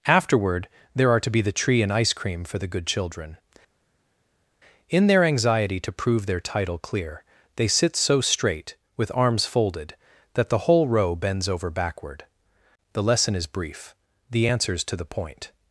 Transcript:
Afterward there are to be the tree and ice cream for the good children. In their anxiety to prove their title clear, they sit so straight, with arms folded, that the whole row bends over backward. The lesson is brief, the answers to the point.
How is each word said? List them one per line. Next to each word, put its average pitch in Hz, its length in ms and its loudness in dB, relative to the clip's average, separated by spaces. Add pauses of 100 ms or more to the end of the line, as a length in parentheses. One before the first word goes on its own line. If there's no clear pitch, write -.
Afterward 101 600 2 (280)
there 131 160 4
are 117 80 4
to - 100 -4
be 113 120 2
the 104 100 0
tree 120 320 2
and 101 100 0
ice 113 180 0
cream 87 320 -6
for 92 140 -8
the 95 100 -6
good 87 200 -6
children. 85 500 -6 (1500)
In 185 160 4
their 190 180 6
anxiety 113 560 2
to 98 120 -6
prove 113 340 0
their 92 140 -2
title 87 380 -4
clear, 80 460 -8 (320)
they 113 120 0
sit - 280 2
so 143 240 2
straight, - 560 -2 (200)
with 113 180 -2
arms 120 320 2
folded, 90 480 -2 (400)
that 117 160 0
the 110 100 2
whole 170 280 4
row 101 280 2
bends 98 320 -4
over 90 220 -4
backward. 82 540 -8 (680)
The 107 100 -2
lesson 113 320 2
is 85 100 -4
brief, - 480 -10 (360)
the 117 180 2
answers 110 380 -2
to - 120 -6
the - 80 -8
point. - 460 -10 (200)